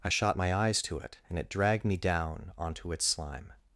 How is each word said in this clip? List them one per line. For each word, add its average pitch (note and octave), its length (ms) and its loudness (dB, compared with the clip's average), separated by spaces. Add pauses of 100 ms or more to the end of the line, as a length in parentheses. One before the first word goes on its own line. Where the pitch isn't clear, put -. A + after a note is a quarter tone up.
I G2+ 60 0
shot G2+ 300 2
my F2+ 180 4
eyes G#2+ 280 2
to D#2 160 -4
it - 200 -10 (100)
and E2+ 100 -2
it A#1 100 -4
dragged G#2 360 2
me G2+ 120 4
down E2+ 600 -2
onto E2 340 -4
its - 120 -2
slime." D2+ 480 -4 (220)